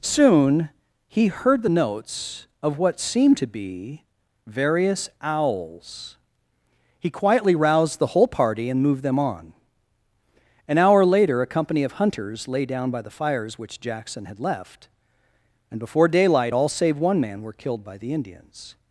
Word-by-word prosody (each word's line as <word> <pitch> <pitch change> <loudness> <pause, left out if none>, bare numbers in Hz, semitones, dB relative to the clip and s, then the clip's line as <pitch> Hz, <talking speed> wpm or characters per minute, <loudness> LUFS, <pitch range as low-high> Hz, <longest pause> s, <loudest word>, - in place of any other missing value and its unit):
Soon 160 - +4 0.4
he 220 0 +2
heard 255 +7 +1
the 220 - 0
notes 110 - -3 0.2
of 150 0 -2
what 180 -1 0
seemed 275 +3 +4
to - - -3
be 105 - -12 0.4
various 165 - 0
owls! 95 - -5 0.9
He 175 - -4
quietly 200 -2 +3
roused 160 0 +2
the - - 0
whole 240 +8 +5
party 115 - -1
and 130 0 -1
moved 140 -1 +1
them 140 -1 0
on. 90 - -4 1.2
An 150 - +1
hour 195 +2 +7
later, 185 -9 +3
a 125 - -4
company 160 -2 -1
of 135 - -4
hunters 115 - -4
lay 130 +1 -3
down 130 -1 -4
by 120 -1 -6
the 105 -1 -17
fires 125 -8 -5
which 110 -2 -13
Jackson 110 -4 -9
had 100 +2 -16
left, - - -7 0.8
and 110 - -10
before 155 +8 +3
daylight 170 -9 +3
all 140 +5 +2
save 155 -1 0
one 180 +3 +1
man 105 -3 -4
were 110 0 -12
killed 115 0 -7
by 95 -2 -16
the 120 +8 -9
Indians. 135 - -10
145 Hz, 160 wpm, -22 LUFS, 115-170 Hz, 1.2 s, hour